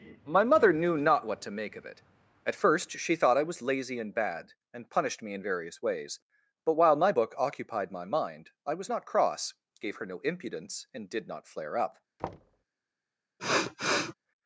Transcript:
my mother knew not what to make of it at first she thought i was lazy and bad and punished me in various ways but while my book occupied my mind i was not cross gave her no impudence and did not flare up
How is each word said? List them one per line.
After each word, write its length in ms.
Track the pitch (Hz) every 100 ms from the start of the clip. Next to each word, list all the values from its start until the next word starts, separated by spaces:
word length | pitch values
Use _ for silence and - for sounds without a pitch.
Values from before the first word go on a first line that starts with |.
| - -
my 180 | 139 175
mother 300 | 226 311 214
knew 240 | 156 175 160
not 280 | 151 139
what 160 | 110 101
to 100 | 113
make 240 | 104 104
of 100 | -
it 160 | - - _ _ _ _
at 100 | -
first 360 | - 196 160 -
she 240 | - -
thought 220 | 160 139 127
i 60 |
was 180 | 156 170
lazy 380 | 120 135 127 123
and 160 | 110
bad 380 | 104 101 82 - _ _
and 160 | 120 117
punished 320 | 185 139 -
me 140 | 107
in 80 | 101
various 360 | 101 90 82 -
ways 400 | 117 87 71 - _ _ _ _
but 80 | -
while 220 | 156 165
my 160 | 147 190
book 260 | 147 110 -
occupied 540 | 135 - 120 113 92
my 140 | 92
mind 460 | 90 151 101 78 - _
i 100 | -
was 140 | 170 196
not 200 | 226 -
cross 480 | 208 113 76 - - _ _
gave 140 | 107
her 100 | -
no 140 | 101 90
impudence 680 | 139 180 120 85 101 - -
and 160 | 127 98
did 180 | 113 82
not 200 | 78 -
flare 320 | - 76 107
up 180 | 92 _ _ _ - - _ _ _ _ _ _ _ _ _ _ - - - - - - - - _ _